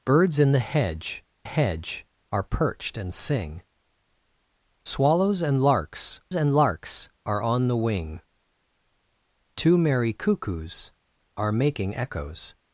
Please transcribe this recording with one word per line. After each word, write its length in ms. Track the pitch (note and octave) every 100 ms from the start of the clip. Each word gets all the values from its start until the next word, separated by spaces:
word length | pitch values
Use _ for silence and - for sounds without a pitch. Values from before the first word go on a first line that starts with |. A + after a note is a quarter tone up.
Birds 360 | - D3 F#3 D3
in 120 | C#3
the 80 | C#3
hedge 640 | A2 D#3 G2+ E2 - - _ _
hedge 640 | - - A#2+ E2 E2 - _ _ _
Are 100 | G2+
perched 560 | - - C#3 - - A2+
and 160 | F#2
sing; 480 | - - C#3 D#2+ E2 _ _ _ _ _ _ _ _ _ _ _ _
Swallows 560 | - - C#3 E3+ G3 F#3+
and 220 | D#3 C3+
larks 580 | C#3 A#2+ D2 - - - _
and 200 | F3+ D3
larks 540 | C#3+ C3+ F2 - - - _ -
Are 140 | G#2
on 260 | A2+ B2 B2+
the 100 | A#2+
wing: 440 | A2+ G2+ D#2+ D#2 _ _ _ _ _ _ _ _ _ _ _ _ _ -
Two 220 | D#3 F3
merry 340 | D#3+ C3 A#2
cuckoos 800 | A2 - G3+ - E2 E2+ - - _ _ _ _ -
Are 140 | G#2+
making 440 | G#2+ D3 C#3+ F#2+ -
echoes. 600 | A#2 D#2+ D2 D#2 - _ _